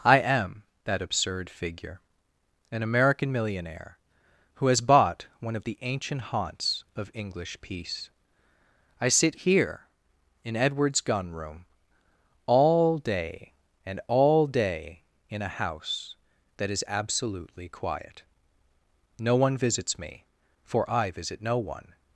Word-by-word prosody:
I 135 - +10
am 120 -7 0 0.2
that 95 -3 -1
absurd 95 0 -1
figure, 90 +2 -10 0.7
an 115 -1 -5
American 130 +5 +3
millionaire, 95 -6 -5 0.6
who - - -2
has 125 -2 +5
bought 140 +4 +6
one 115 -1 -6
of 110 - -6
the 115 - -7
ancient 135 +2 -4
haunts 105 - -2
of 105 -2 -8
English 95 -6 -9
peace. 90 -2 -8 0.9
I 125 - +2
sit 160 +4 +5
here, 185 -2 +3 0.6
in 115 -1 -7
Edward's 140 +2 +2
gun 95 -5 -2
room, 80 +1 -12 0.8
all 165 +6 +6
day 95 - -5 0.3
and 95 +1 -8
all 145 +6 +6
day 90 - -2 0.3
in 105 -1 -6
a 95 -4 -7
house - - -5 0.4
that 100 0 -3
is 100 - -1
absolutely 100 -4 -4
quiet. - - -8 1.0
No 120 +2 +3
one 135 +1 +4
visits 125 -4 0
me, - - -14 0.4
for - - -1
I - - 0
visit - - -9
no 120 +2 0
one. 115 - -9
110 Hz, 125 wpm, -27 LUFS, 95-135 Hz, 1.0 s, I